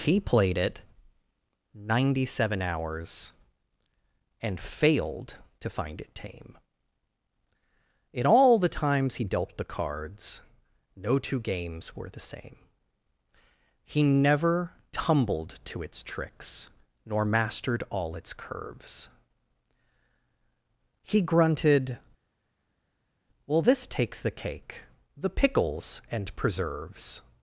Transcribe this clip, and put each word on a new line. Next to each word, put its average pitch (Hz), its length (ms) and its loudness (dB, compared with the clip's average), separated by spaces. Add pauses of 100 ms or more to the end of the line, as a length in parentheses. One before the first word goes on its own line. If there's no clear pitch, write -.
He 180 160 4
played 98 380 2
it 90 240 -2 (920)
ninety 127 500 2
seven 107 340 0
hours 82 760 -4 (1080)
and 98 180 -4
failed 110 800 0 (220)
to 113 100 -6
find 78 320 -8
it - 140 -16
tame. - 420 -16 (1500)
In 123 140 -4
all 240 320 8
the 180 180 2
times 139 400 2
he - 80 -2
dealt 95 340 -2
the - 140 -6
cards 78 680 -6 (560)
no 107 220 -2
two 131 200 -4
games 87 560 -6
were 95 140 -12
the - 180 -6
same. - 280 -10 (1300)
He - 160 0
never 147 720 4 (200)
tumbled 101 760 0
to - 180 -8
its - 180 -10
tricks - 680 -8 (340)
nor 107 180 0
mastered 110 680 0
all 85 240 -4
its - 180 -8
curves. - 760 -10 (1900)
He 214 180 2
grunted, 151 760 4 (1500)
"Well, 156 160 2
this 240 260 4
takes - 340 -2
the 113 120 0
cake, - 500 -10 (340)
the 175 140 -2
pickles 85 800 2
and 104 240 -4
preserves! 87 880 -4 (200)